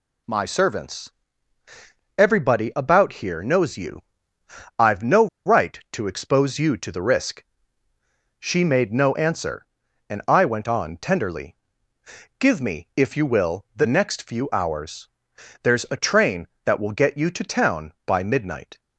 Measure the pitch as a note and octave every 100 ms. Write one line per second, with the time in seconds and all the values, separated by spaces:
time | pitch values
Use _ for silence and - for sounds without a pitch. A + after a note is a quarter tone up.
0 | _ _ - G#2+ F#2+ - F#3 G2+ C2 -
1 | - _ _ _ _ _ _ - - _
2 | _ - G3+ G#3+ C3 A2+ A2+ - C3 F3+
3 | F#3 - G2 E2 G#2 F#3 E3+ - E2+ E2+
4 | _ _ _ _ _ - - - A2+ G2
5 | A#2 G3+ A3+ _ - A3 F2 - _ -
6 | G2+ - - C3+ C#3 B2 D#3 A2+ - F2+
7 | G2+ A#2 - - _ _ _ _ _ _
8 | _ _ _ _ - F3+ F3 C3 A2+ A#2
9 | C#3 - D#3+ D#3+ D#2+ A1+ _ _ _ _
10 | _ G#2 - D#3+ E3+ G#2+ G#2+ A#2 D#2+ E2+
11 | - F#3 G2 D#2 C2+ _ _ _ _ _
12 | - - - _ C4+ G3 A#2+ D#2 - -
13 | C3 - D3+ A2+ F2 F2+ _ - C3+ D3+
14 | G#3 - - A#2 C#3 G2+ F2 D2+ D2+ -
15 | - _ _ _ - - - A#2+ - C3
16 | - G#3 F#3 F2+ E2 _ - G#2 G#2 G#2+
17 | C#3+ D3 E3 - - - F#3 E2 D#2 _
18 | - F#2 G2 C3 F#2 C#2+ - - _